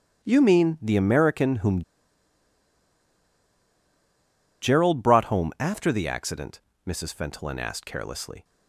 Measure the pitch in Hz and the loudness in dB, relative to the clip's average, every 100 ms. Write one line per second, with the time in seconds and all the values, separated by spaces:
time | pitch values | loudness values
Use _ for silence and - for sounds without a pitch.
0 | _ _ - 262 247 175 165 156 110 104 | _ _ 0 4 6 6 4 0 0 2
1 | 95 131 156 - 135 123 101 92 - _ | 4 4 2 2 -2 0 0 -2 -4 _
2 | _ _ _ _ _ _ _ _ _ _ | _ _ _ _ _ _ _ _ _ _
3 | _ _ _ _ _ _ _ _ _ _ | _ _ _ _ _ _ _ _ _ _
4 | _ _ _ _ _ _ - 143 175 151 | _ _ _ _ _ _ 0 2 2 0
5 | 120 117 - 98 80 - 151 214 175 107 | 4 4 4 -2 -2 -4 -8 -4 -2 -2
6 | 76 62 - 73 67 - _ _ - 85 | -4 -6 -8 -10 -12 -16 _ _ -10 -8
7 | 80 - 76 - 76 67 58 - - - | -10 -10 -10 -8 -10 -8 -8 -10 -12 -12
8 | 52 - - - _ _ | -12 -12 -14 -18 _ _